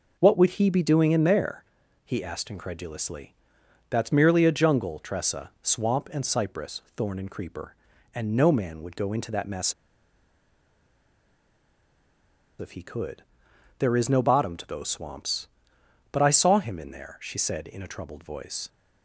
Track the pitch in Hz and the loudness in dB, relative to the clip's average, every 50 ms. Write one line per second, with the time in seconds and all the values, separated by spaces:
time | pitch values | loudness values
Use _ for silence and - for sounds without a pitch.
0 | _ _ _ _ 170 190 - 175 180 180 - - 202 196 175 185 160 - 156 160 | _ _ _ _ 6 6 8 8 4 4 4 2 2 2 2 2 2 4 4 4
1 | 160 156 165 160 151 165 202 202 - - - - _ _ _ _ _ _ _ _ | 4 4 4 4 4 4 4 2 0 -4 -8 -12 _ _ _ _ _ _ _ _
2 | _ _ 131 110 85 87 85 - - - 104 90 - 92 87 82 90 80 78 78 | _ _ -4 -4 -4 -6 -8 -8 -8 -10 -10 -10 -8 -10 -10 -10 -10 -12 -8 -8
3 | - - 85 73 69 - _ _ _ _ _ _ _ _ _ _ _ _ - 117 | -8 -8 -8 -10 -12 -16 _ _ _ _ _ _ _ _ _ _ _ _ -2 -2
4 | 110 - 156 143 151 165 170 170 165 165 151 - 156 160 147 120 101 87 78 - | 0 2 4 6 6 6 6 6 4 4 4 4 4 4 4 2 0 -4 -8 -10
5 | - - 98 90 - - - 73 69 - _ _ _ - - - 110 110 123 143 | -8 -6 -6 -2 -2 -2 -4 -4 -10 -14 _ _ _ -4 -2 0 0 0 0 -2
6 | - - - 147 - - - 123 107 92 _ 76 73 - - - _ _ _ - | -4 -6 -8 -6 -4 -2 -2 -2 -2 -2 _ -10 -10 -10 -12 -16 _ _ _ -6
7 | 113 101 95 95 95 92 - - 92 82 _ - - - _ _ _ _ _ _ | -4 -4 -4 -6 -8 -8 -8 -10 -10 -8 _ -12 -12 -12 _ _ _ _ _ _
8 | _ _ - 123 113 107 110 120 143 170 160 117 95 82 80 80 78 90 87 - | _ _ -8 -6 -4 -2 2 4 4 4 4 2 -2 -4 -10 -10 -12 -12 -6 -4
9 | 104 98 107 113 113 - 110 101 - 98 101 92 90 - - _ _ _ _ _ | -4 -4 -4 -6 -6 -4 -6 -6 -4 -4 -6 -4 -4 -4 -6 _ _ _ _ _
10 | _ _ _ _ _ _ _ _ _ _ _ _ _ _ _ _ _ _ _ _ | _ _ _ _ _ _ _ _ _ _ _ _ _ _ _ _ _ _ _ _
11 | _ _ _ _ _ _ _ _ _ _ _ _ _ _ _ _ _ _ _ _ | _ _ _ _ _ _ _ _ _ _ _ _ _ _ _ _ _ _ _ _
12 | _ _ _ _ _ _ _ _ _ _ _ - 92 - - 90 87 - - 117 | _ _ _ _ _ _ _ _ _ _ _ -14 -14 -12 -12 -16 -14 -10 -8 -6
13 | 95 71 - - _ _ _ _ _ _ _ _ _ _ _ _ 139 123 120 120 | -6 -6 -8 -14 _ _ _ _ _ _ _ _ _ _ _ _ 0 2 4 2
14 | 117 123 135 131 120 131 127 143 127 90 87 - - - 85 73 71 - - - | 4 4 2 4 6 6 4 4 2 -2 -6 -12 -10 -12 -10 -8 -6 -8 -8 -8
15 | 87 76 69 71 - - - - - _ _ _ _ _ _ _ _ _ _ _ | -8 -12 -12 -10 -6 -6 -6 -6 -8 _ _ _ _ _ _ _ _ _ _ _
16 | _ _ - 131 143 143 147 - - 180 196 208 175 - 95 82 73 69 67 69 | _ _ 0 2 4 4 6 6 6 6 6 4 2 -2 -8 -8 -10 -12 -12 -14
17 | 69 - - - - - - - - - 95 78 82 - - 95 98 90 - - | -14 -16 -16 -16 -16 -8 -4 -2 -2 -2 -2 -4 -6 -10 -12 -12 -12 -10 -10 -10
18 | 85 73 76 73 - - 76 71 - - - - - - _ _ _ _ _ _ | -10 -10 -12 -16 -12 -10 -10 -10 -8 -8 -10 -10 -10 -10 _ _ _ _ _ _